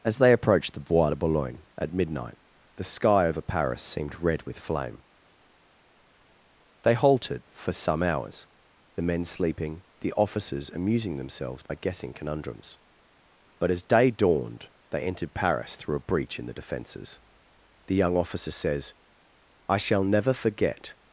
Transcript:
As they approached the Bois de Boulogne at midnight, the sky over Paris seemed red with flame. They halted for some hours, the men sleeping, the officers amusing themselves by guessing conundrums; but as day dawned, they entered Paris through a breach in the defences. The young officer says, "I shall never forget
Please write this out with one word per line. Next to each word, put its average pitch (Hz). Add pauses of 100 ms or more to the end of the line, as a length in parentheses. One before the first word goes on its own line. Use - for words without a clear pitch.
As 110
they 127
approached 110
the -
Bois 80
de 73
Boulogne 71 (180)
at 80
midnight, 78 (380)
the 98
sky 101
over 78
Paris 71
seemed 73
red 82
with -
flame. 65 (1800)
They 120
halted 123
for -
some 82
hours, 73 (480)
the 85
men 87
sleeping, 80 (160)
the -
officers 78
amusing 101
themselves 65
by -
guessing 76
conundrums; 73 (800)
but 90
as 90
day 120
dawned, 69 (220)
they 76
entered 85
Paris 76
through -
a 67
breach 69
in 60
the 58
defences. - (680)
The 95
young 90
officer 85
says, 73 (720)
"I 98
shall 101
never 104
forget - (180)